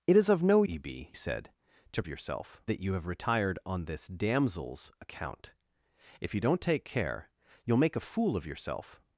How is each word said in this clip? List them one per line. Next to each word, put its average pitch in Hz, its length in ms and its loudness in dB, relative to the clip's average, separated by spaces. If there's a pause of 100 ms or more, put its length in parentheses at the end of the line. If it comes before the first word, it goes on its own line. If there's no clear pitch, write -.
"It 185 100 8
is 208 120 6
of 175 140 6
no 208 220 8
E. 175 120 -6
B.," 71 340 -10
said," - 380 -6 (420)
to 107 140 -2
yourself - 600 -8
that 110 120 -2
you 95 140 0
have 87 140 -2
retired 98 580 0
on 92 200 -4
this 80 220 -6
damsel's 92 840 -2 (100)
account. - 500 -10 (680)
If - 140 -6
you 104 60 0
don't 135 220 2
take 160 220 0
care, 71 460 -4 (360)
you'll 117 120 4
make 156 180 4
a 110 40 0
fool 214 360 0
of 80 100 -2
yourself." - 540 -8 (180)